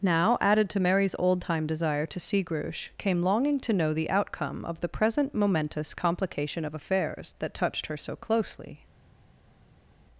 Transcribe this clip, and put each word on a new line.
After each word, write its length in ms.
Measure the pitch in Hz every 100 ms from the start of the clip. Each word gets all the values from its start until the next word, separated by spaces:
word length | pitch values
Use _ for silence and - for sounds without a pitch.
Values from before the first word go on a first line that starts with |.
Now, 360 | 196 165 180 -
added 280 | 196 214 208
to 80 | 196
Mary's 360 | 185 196 196 -
old 220 | 180 185
time 260 | - 160 156
desire 380 | 160 165 147 156
to 120 | 180
see 220 | - 196
Grouche, 480 | 180 156 156 - - -
came 240 | 202 175
longing 380 | 175 214 285 285
to 120 | -
know 200 | 202 156
the 160 | 156 160
outcome 560 | 196 - - 139 139
of 160 | - 165
the 60 | 170
present 480 | - 220 220 277
momentous 580 | 208 208 170 151 - 151
complication 720 | - 175 175 190 - 147 -
of 100 | 156
affairs 640 | 156 - 190 151 - 175 -
that 140 | -
touched 340 | - 165 - -
her 100 | 151
so 180 | - -
closely. 640 | - 226 - - - 147 - - - - - - - - - - _ - -